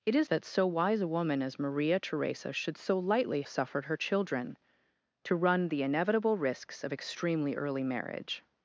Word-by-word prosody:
It 220 - +2
is 305 +1 +5
that - - 0
so 190 -1 +2
wise 180 +5 +2
a 185 - 0
woman 160 -4 0
as 130 0 -5
Maria 145 +6 +1
Theresa - - -3
should - - -2
so 190 -2 0
lightly 200 - +2
suffered 135 +1 -3
her 155 0 -2
children 180 -11 -1 0.7
to 185 - +2
run 180 0 +4
the 150 -4 -1
inevitable 210 +10 +3
risks 130 -6 -3
of 140 0 -3
extremely 155 -1 -1
early 135 -2 -2
marriage. 125 -4 -4
165 Hz, 175 wpm, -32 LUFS, 140-190 Hz, 0.7 s, is